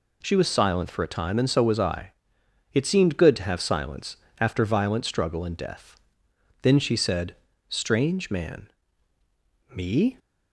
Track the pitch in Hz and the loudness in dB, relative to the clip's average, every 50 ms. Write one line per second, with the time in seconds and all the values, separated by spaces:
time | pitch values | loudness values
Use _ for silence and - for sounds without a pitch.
0 | _ _ _ _ - - 208 190 175 - - - 107 98 87 90 85 - - - | _ _ _ _ -4 0 2 2 2 2 2 2 2 2 2 0 -2 -4 -4 -6
1 | 85 - - - 85 87 98 117 127 131 - 139 120 113 107 110 98 85 80 80 | -6 -4 -4 -6 -4 -2 0 0 0 0 2 2 2 2 2 2 0 -2 -2 -6
2 | 90 - _ _ _ _ _ _ _ _ _ _ _ _ _ 139 131 - - 196 | -10 -16 _ _ _ _ _ _ _ _ _ _ _ _ _ -2 -2 2 4 4
3 | 190 170 139 - 175 160 120 - - - 90 87 - - 101 78 69 69 69 - | 4 4 4 6 6 6 6 4 -4 -4 -4 -4 -2 -2 -2 -2 -2 -6 -10 -12
4 | - - - _ _ _ _ - 113 113 - - 113 101 113 101 101 101 107 117 | -14 -14 -18 _ _ _ _ -2 -2 -2 0 0 0 2 2 0 0 0 -2 -2
5 | - - - - 85 85 82 82 87 87 85 - - - - - - - - _ | -4 -4 -4 -4 -4 -2 -4 -6 -6 -6 -8 -8 -10 -12 -12 -16 -18 -20 -20 _
6 | _ _ _ _ _ _ _ _ _ _ _ _ - 127 135 143 - - 123 104 | _ _ _ _ _ _ _ _ _ _ _ _ 2 4 4 4 2 0 -2 -2
7 | - - 92 87 87 87 - _ _ _ _ _ _ _ - - - - 117 110 | 0 -2 -2 -2 -4 -6 -10 _ _ _ _ _ _ _ -10 -8 -2 0 0 2
8 | 131 160 180 185 - - 104 90 82 82 - - 98 _ _ _ _ _ _ _ | 2 0 -2 -4 -6 -6 -6 -6 -6 -8 -10 -14 -16 _ _ _ _ _ _ _
9 | _ _ _ _ _ _ _ _ _ _ _ _ _ _ - - 92 90 104 143 | _ _ _ _ _ _ _ _ _ _ _ _ _ _ -12 -8 -6 -2 0 0
10 | 208 - - _ _ _ _ _ _ _ | 0 0 -2 _ _ _ _ _ _ _